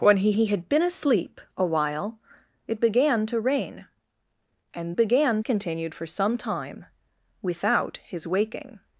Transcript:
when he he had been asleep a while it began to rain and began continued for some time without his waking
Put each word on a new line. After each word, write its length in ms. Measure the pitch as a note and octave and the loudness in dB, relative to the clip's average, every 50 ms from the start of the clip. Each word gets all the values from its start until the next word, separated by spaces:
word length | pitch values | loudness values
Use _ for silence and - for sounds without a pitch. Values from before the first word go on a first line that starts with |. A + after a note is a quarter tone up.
when 160 | G3 G#3 G3+ | 6 6 6
he 160 | F#3+ F#3+ G#3+ | 6 4 2
he 160 | G3 G#3+ A3+ | 2 2 2
had 240 | G3 G#3 F3 F3 _ | 2 0 -4 -2 _
been 140 | C#4+ D#4 E4+ | 2 2 2
asleep 580 | F4+ F4 - - D4 B3+ F#3 - - _ - - _ _ | 2 0 0 2 2 2 2 0 -4 _ -20 -20 _ _
a 80 | - F#3+ | -2 -2
while 540 | E3+ D#3+ D#3 D3+ D3 D3 D3+ F3 A3 A#3 _ _ _ - _ _ _ _ _ _ | 0 2 0 0 0 -2 -4 -6 -6 -10 _ _ _ -20 _ _ _ _ _ _
it 120 | - A3 G#3+ | -6 -2 0
began 460 | A#3+ A3+ G3 A#3+ C#4+ D4+ B3 G#3+ A3 | 0 2 4 4 2 4 2 0 0
to 140 | A3 A#3+ A3+ | 0 -2 -2
rain 480 | G#3+ B3 C#4+ C4 F#3 - - F3+ F#3 _ _ _ _ _ _ _ _ _ _ _ _ _ _ _ _ _ | 0 0 0 0 -2 -6 -10 -16 -20 _ _ _ _ _ _ _ _ _ _ _ _ _ _ _ _ _
and 240 | - F3 E3 E3+ F3 | -10 -8 -6 -4 2
began 460 | A#3 A#3 G3 A#3+ C#4 D4+ C4 A3 G#3+ | 2 2 4 4 2 4 2 0 0
continued 540 | A3 - A3+ G3+ - F3+ E3 E3 E3 D#3+ - | 0 0 -2 0 0 -2 -4 -4 -4 -6 -6
for 140 | - E3+ | -8 -8
some 280 | D#3+ - E3+ F#3+ G#3+ A#3+ | -6 -2 0 0 0 0
time 520 | B3 - A#3+ F#3 D#3 C3 C#3 - - E3+ _ _ _ _ _ _ _ _ _ _ _ - | -2 -4 -4 -4 -4 -6 -8 -12 -14 -18 _ _ _ _ _ _ _ _ _ _ _ -4
without 560 | F3+ E3+ - - G#3+ A#3+ F3 - - - - _ | -4 -4 -2 0 0 2 0 0 -2 -8 -14 _
his 240 | - - E3 - | -10 -8 -8 -4
waking 540 | D#3+ F3+ G3 A3 A3 - - - - - - _ _ _ | -2 0 0 0 -2 -4 -12 -12 -14 -18 -20 _ _ _